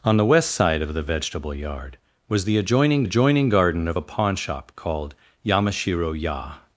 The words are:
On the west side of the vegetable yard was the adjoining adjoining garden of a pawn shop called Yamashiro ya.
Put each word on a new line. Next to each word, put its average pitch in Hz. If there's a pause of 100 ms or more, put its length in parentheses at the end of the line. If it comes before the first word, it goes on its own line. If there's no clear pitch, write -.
On 110
the 107
west 160
side 80
of 78
the 78
vegetable 76
yard 71 (280)
was 101
the 107
adjoining 135
adjoining 131
garden 87
of 82
a 87
pawn 101
shop -
called 76 (260)
Yamashiro 98
ya. 76 (220)